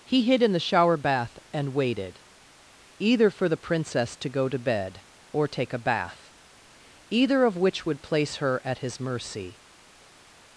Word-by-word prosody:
He 260 0 +3
hid 260 +1 +4
in 240 -3 +6
the 175 - +1
shower 170 0 +4
bath 135 -5 -1
and 140 -3 -3
waited, 115 -10 -3 0.8
either 220 +3 +5
for 185 0 -1
the 160 -2 0
Princess 150 -8 -2
to 150 - -6
go 130 0 -1
to 140 0 -4
bed 100 -5 -3 0.3
or 150 0 +1
take 130 -3 -5
a 125 - -3
bath, 115 - -3 0.8
either 260 +4 +4
of 220 -7 +1
which 190 +1 +1
would 155 -4 -3
place 150 -2 -1
her 130 -4 -1
at 130 -1 -4
his 125 -4 -7
mercy. 115 -7 -8
145 Hz, 165 wpm, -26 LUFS, 125-185 Hz, 0.8 s, in